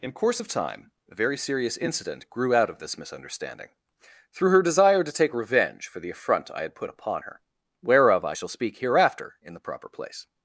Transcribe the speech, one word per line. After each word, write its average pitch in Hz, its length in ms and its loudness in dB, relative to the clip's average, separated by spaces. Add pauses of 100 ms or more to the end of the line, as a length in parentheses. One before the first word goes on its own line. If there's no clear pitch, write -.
In 127 120 -10
course 233 280 -2
of - 80 -10
time 76 440 -6 (200)
a - 40 -20
very 127 200 0
serious 127 400 -4
incident - 540 -6
grew 123 240 0
out 113 160 4
of 82 100 -14
this - 180 -12
misunderstanding, 67 720 -14 (640)
through 190 200 0
her 190 100 8
desire 190 420 4
to 151 80 -4
take 156 220 2
revenge 110 540 0
for - 120 -14
the 87 120 -8
affront - 400 -2
I - 100 -8
had 80 140 -8
put - 140 -8
upon 90 340 -8
her; - 180 -18 (420)
whereof 117 420 6
I 80 120 -4
shall 87 160 -10
speak - 300 -6
hereafter 135 640 0
in 85 120 -16
the 85 120 -18
proper - 220 -12
place. - 400 -14 (160)